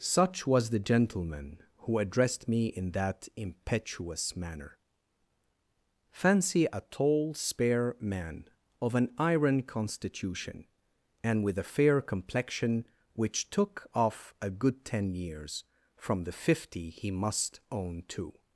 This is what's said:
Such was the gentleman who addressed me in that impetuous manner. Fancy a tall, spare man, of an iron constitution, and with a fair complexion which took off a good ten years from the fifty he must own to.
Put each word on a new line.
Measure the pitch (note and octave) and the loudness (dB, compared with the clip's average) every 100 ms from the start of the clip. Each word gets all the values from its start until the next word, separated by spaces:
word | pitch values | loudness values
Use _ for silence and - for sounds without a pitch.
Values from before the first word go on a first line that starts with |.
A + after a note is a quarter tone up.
Such | - - F#3 - - | 2 2 2 0 2
was | B2+ A2+ | 4 4
the | A2+ | -2
gentleman | G2+ A#2+ A#2 F#2+ E2 D2 C#2+ D#2+ - _ | 4 4 4 0 -4 -6 -10 -14 -20 _
who | - A2+ | -2 0
addressed | G2+ B2 B2 - - | 2 2 2 0 0
me | A#2 | 0
in | A2+ - F#2 | 0 -2 -2
that | F#2+ F#2+ F#2+ - | 0 0 -2 -10
impetuous | - G2+ - - A2+ - - E2+ D#2+ - | -10 -10 -8 -4 -4 -4 -10 -8 -6 -6
manner. | F2+ E2+ D#2+ C#2+ - _ _ _ _ _ _ _ _ _ _ _ _ _ | -6 -8 -8 -14 -18 _ _ _ _ _ _ _ _ _ _ _ _ _
Fancy | - F3+ G3+ F3 F3 D#3+ | 0 4 4 4 2 2
a | G2+ _ | 0 _
tall, | - C#3+ D3+ D#3 | 0 4 4 0
spare | D3+ - - A#2+ A#2+ A#2+ - | -4 -6 0 2 2 0 -2
man, | G#2+ F#2+ E2 D#2 - _ _ _ | -4 -4 -6 -10 -14 _ _ _
of | A#2+ | 0
an | B2 B2 - | 2 2 2
iron | D#3+ E3 D3 C3+ | 2 4 4 2
constitution, | C3 A2 G#2+ - F#2+ - G2 F2+ - - - _ _ _ _ _ | 0 -4 -4 -4 -8 -4 -6 -6 -8 -12 -18 _ _ _ _ _
and | A#2 A2 | 0 2
with | G2+ F#2+ | 0 -2
a | - | -4
fair | - D3 C#3+ | 4 4 4
complexion | - G2 - B2 - - A#2+ A#2 A2+ _ _ | 0 -6 -2 -4 -4 -2 0 0 -4 _ _
which | - G#2+ - - | -2 -2 -2 -2
took | - G3+ - - | 0 0 -2 -6
off | A#2 A2 - - _ | 0 0 0 -18 _
a | G#2 | -6
good | F#2 C3 C3 | 2 0 0
ten | - A2 G2 | -4 -2 -2
years | F2+ F2 D#2 D2+ - - _ _ | -2 -6 -10 -10 -12 -14 _ _
from | _ - G2 | _ -2 -2
the | F2 | -2
fifty | - - D#3+ - F2 E2 | -2 2 2 0 -10 -10
he | - G#2 | -6 -4
must | F#2 G#2 - - - _ | -2 -2 -2 -4 -8 _
own | G#2 F2+ E2+ - | -6 -6 -8 -8
to. | - E2+ _ _ | -8 -8 _ _